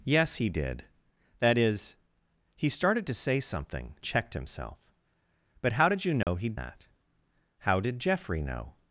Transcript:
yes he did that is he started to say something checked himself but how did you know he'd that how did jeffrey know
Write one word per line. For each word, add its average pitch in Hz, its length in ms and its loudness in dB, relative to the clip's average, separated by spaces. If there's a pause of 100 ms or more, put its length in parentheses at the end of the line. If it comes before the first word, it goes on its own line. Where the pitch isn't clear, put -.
yes 156 340 2
he 113 120 2
did 67 360 -4 (540)
that 117 180 6
is 110 380 2 (600)
he 151 140 0
started 202 380 0
to 127 60 -4
say 135 260 0
something 71 640 -6
checked - 300 -2
himself 65 440 -8 (840)
but 120 140 0
how 147 140 4
did 190 160 -2
you 175 100 0
know 104 200 0
he'd 110 240 -6
that 62 320 -12 (760)
how 95 200 4
did 123 180 -4
jeffrey 175 420 -2
know 60 360 -8 (140)